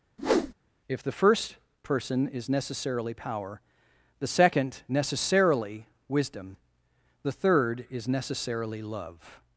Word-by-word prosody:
If 130 - -4
the 135 - -3
First 205 +2 +4 0.3
Person 130 0 -1
is 125 -3 -8
necessarily 130 -4 -2
Power, 105 -1 -7 0.6
the - - -4
Second 150 -8 +4
necessarily 140 - +2 0.2
Wisdom, 105 -9 -3 0.7
the 140 - -2
Third 125 -9 +3
is 125 -1 -8
necessarily 120 -5 -3
Love. 85 - -11
130 Hz, 100 wpm, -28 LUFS, 110-140 Hz, 0.7 s, First